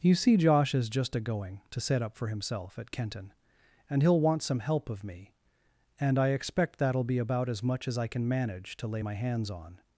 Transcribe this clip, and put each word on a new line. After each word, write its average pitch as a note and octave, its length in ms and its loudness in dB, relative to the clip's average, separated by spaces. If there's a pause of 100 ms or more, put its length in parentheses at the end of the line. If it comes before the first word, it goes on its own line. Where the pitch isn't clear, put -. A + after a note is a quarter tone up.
"You F3+ 120 8
see A#3 200 6
Josh D3+ 380 6
is B2 160 0
just B2+ 260 -2
a B2 40 0
going G2+ 500 -6
to - 100 -6
set B2+ 220 0
up A2 160 -6
for A#2 100 -4
himself G#2 520 -6
at A2 100 -12
Kenton, G#2 440 -8 (540)
and C#3 140 2
he'll E3+ 180 6
want D#3 220 4
some B2+ 180 -2
help C#3 300 -2
of G2+ 140 -8
me; F#2+ 320 -14 (640)
and C3+ 180 2
I C3+ 120 4
expect - 500 -2
that'll C3 240 0
be B2 160 0
about B2 280 -2
as A2+ 140 -4
much B2+ 260 -2
as A#2+ 120 -4
I A#2 80 -4
can A#2+ 200 -2
manage A#2 500 -4
to A#2+ 100 -8
lay A2 160 -4
my G#2 140 -4
hands A2+ 360 -2
on." F2 300 -12 (160)